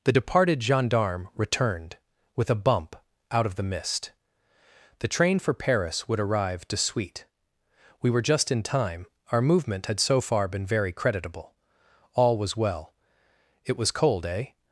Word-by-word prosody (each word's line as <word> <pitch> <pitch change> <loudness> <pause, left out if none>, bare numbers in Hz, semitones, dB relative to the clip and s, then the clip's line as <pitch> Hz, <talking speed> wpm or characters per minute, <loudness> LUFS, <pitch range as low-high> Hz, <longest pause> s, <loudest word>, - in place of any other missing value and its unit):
The 130 - +4
departed 160 - +4
gendarme 115 -8 +1
returned, 105 - -1 0.4
with 120 - -1
a 125 - +4
bump, 100 -6 +1 0.4
out 115 -1 +2
of 95 -4 -5
the 100 - -4
mist. 95 -4 -3 0.9
The - - -2
train 180 +3 +3
for 150 -4 0
Paris 120 -8 -1
would 115 -2 -1
arrive 100 -3 -2
de - - -4
suite. - - -2 0.8
We 125 - +3
were 120 0 +2
just 150 +4 +3
in 115 -5 0
time, 100 -11 -2 0.3
our 120 0 +3
movement 130 - +1
had 105 -3 -3
so 130 -2 +4
far 105 -5 0
been 100 +1 -6
very 100 -3 0
creditable. - - -4 0.6
All 120 -2 +5
was 100 -4 -3
well. 100 -9 -3 0.7
It - - -1
was - - +2
cold, - - +1
eh? - - -4
110 Hz, 160 wpm, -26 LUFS, 95-130 Hz, 0.9 s, All